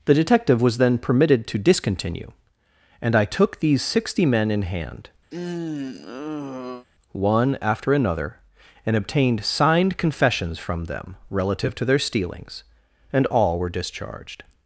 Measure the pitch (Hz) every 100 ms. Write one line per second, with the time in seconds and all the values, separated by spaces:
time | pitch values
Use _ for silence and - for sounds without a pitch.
0 | - 143 165 233 - 120 123 117 127 120
1 | - 123 156 127 110 107 104 190 - 92
2 | 92 85 - - _ _ _ _ _ _
3 | 117 113 107 - 214 - 156 135 - 226
4 | 226 - 160 117 107 104 90 90 67 60
5 | - _ _ 165 175 170 165 151 135 90
6 | 76 123 151 151 139 131 127 123 - _
7 | _ 98 98 110 131 135 107 110 - 143
8 | 110 80 73 - _ _ - _ - 110
9 | 101 147 131 113 - - 151 165 190 180
10 | 165 - 131 - 87 85 - 85 82 58
11 | - 90 - 95 95 95 - - 120 139
12 | - 110 87 - - - _ _ _ _
13 | _ 131 135 123 95 85 90 90 85 -
14 | 101 - - - - _